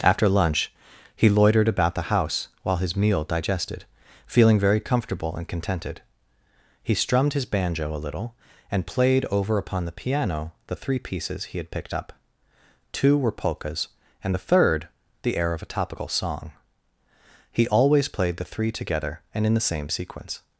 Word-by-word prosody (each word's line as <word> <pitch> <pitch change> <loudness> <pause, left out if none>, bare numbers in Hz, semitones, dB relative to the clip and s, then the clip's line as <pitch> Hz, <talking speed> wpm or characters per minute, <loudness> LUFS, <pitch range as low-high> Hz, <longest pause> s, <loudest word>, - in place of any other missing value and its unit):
After 100 +3 +5
lunch 95 -6 +3 0.4
he 110 - +6
loitered 105 +1 +6
about 85 -6 +2
the - - -4
house - - +1 0.2
while 95 -1 +1
his 90 -1 -2
meal 100 -5 +2
digested, 85 +3 -3 0.4
feeling 115 -3 +6
very 100 +2 +4
comfortable 95 - -2
and 85 +1 -7
contented. 85 +1 -5 0.8
He - - +1
strummed 130 +3 +3
his 140 -3 -1
banjo 85 -7 -2
a 75 - -6
little 110 +10 -6 0.4
and 95 -3 -1
played 130 0 +3
over 100 +2 0
upon 95 -2 -3
the 85 - -5
piano 90 - -2
the - - -4
three 135 -1 -2
pieces - - -5
he - - -7
had - - -9
picked - - -7
up: - - -5 0.8
two 140 +1 +5
were 120 -6 +1
polkas, 75 +1 -3 0.3
and 95 -1 0
the 95 - -4
third, 85 - +4 0.3
the - - 0
air 85 0 +1
of 80 - -6
a - - -10
topical - - -4
song; - - -2 1.0
he 115 - +2
always 140 +2 +5
played 90 -3 -1
the 90 - -5
three 110 +4 -3
together 80 -8 -4
and 110 0 0
in 110 - +3
the 115 -1 +2
same 75 -3 -1
sequence. - - -6
100 Hz, 170 wpm, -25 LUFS, 85-115 Hz, 1.0 s, he